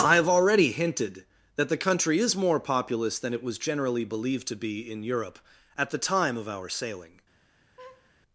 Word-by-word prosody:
I - - +8
have 170 -1 +5
already 185 +3 +6
hinted, 105 - -3 0.3
that 145 - +1
the 160 - +1
country 170 -2 +2
is 230 -3 +3
more 180 -6 +2
populous 125 -5 -1
than 125 -2 -4
it 120 +1 -5
was 120 -4 -5
generally 135 -6 -1
believed 115 +4 -4
to 120 - -3
be 110 +1 -7
in 110 -1 -9
Europe 115 -1 -4 0.4
at - - -1
the - - -3
time 175 -10 +1
of 110 -1 -9
our 95 -4 -9
sailing. 90 -7 -7
125 Hz, 180 wpm, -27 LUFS, 110-165 Hz, 0.4 s, I